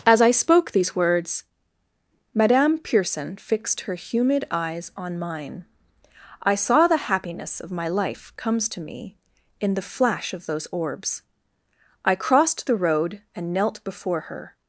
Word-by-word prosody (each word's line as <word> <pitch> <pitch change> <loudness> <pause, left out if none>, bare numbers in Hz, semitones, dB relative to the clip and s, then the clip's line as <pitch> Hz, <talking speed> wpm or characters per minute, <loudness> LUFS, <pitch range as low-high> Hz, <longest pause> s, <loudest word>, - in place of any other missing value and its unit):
As 230 0 +9
I 235 0 +8
spoke 335 +7 +5
these 185 -2 +1
words, 175 -1 +1 0.9
Madame 260 +8 +5
Pierson 185 - -1
fixed 220 +2 -1
her 195 - -5
humid 245 +10 0
eyes 165 0 -4
on 180 -2 -7
mine; 170 0 -8 0.8
I 200 0 +3
saw 245 +12 +5
the 330 -2 +4
happiness 190 - -3
of - - -12
my 170 -2 -4
life 190 +3 -3
comes 225 -1 0
to 185 - -8
me 190 +6 -12 0.4
in 200 -2 0
the 195 - -2
flash 240 +3 -1
of 180 -1 -10
those 155 0 -4
orbs. 165 -5 -4 0.8
I 190 -1 +3
crossed 305 - +3
the 245 - +3
road 170 +1 0 0.2
and 175 0 -6
knelt 200 +4 -1
before 180 -4 -4
her. - - -13
195 Hz, 150 wpm, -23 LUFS, 170-230 Hz, 0.9 s, As